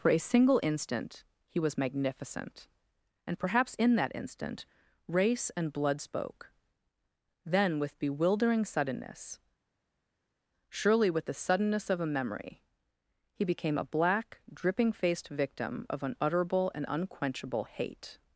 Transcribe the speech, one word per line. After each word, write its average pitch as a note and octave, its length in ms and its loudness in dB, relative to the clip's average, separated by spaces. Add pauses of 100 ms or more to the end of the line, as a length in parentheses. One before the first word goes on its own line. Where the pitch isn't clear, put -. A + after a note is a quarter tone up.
For E3+ 80 4
a D#3+ 200 2
single B3+ 340 6
instant - 600 -4 (200)
he - 140 -4
was D#3 180 0
magnificent - 880 -4 (600)
and F3 100 -4
perhaps A3+ 380 0
in A#3+ 220 4
that D3+ 180 0
instant - 500 -8 (420)
race G3+ 480 0
and D#3+ 160 -2
blood D3 300 0
spoke; - 540 -8 (920)
then, E3+ 360 2
with D3 180 -4
bewildering G#3 640 2
suddenness, - 760 -4 (1300)
surely G#3+ 400 4
with D#3+ 160 -2
the C#3+ 80 -4
suddenness G#3 560 0
of F3 100 0
a E3+ 60 0
memory, C3 560 -4 (720)
he G#3 100 -2
became E3 320 0
a - 140 -2
black, F3+ 520 0 (120)
dripping A3 380 2
faced - 380 -2
victim C#3 600 -2
of C#3+ 140 -4
unutterable F3 720 0
and D3+ 120 -4
unquenchable C3+ 760 -4
hate. - 560 -8 (180)